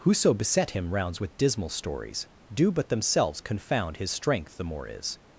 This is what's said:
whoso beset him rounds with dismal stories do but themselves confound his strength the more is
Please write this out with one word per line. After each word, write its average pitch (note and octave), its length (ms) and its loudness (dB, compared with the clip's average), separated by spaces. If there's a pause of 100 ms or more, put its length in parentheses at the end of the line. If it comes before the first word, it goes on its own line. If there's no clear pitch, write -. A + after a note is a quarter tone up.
whoso F#3 300 6
beset A2 380 2
him F2 240 -2
rounds F2+ 260 -2
with G2+ 200 -6
dismal A#2 320 0
stories A#1+ 560 -6 (260)
do E3+ 200 4
but E3 160 -2
themselves G#2+ 500 0
confound G2 560 -2
his F#2+ 160 -4
strength - 460 -2
the F2+ 80 -6
more C#2+ 240 -6
is G1+ 300 -8 (200)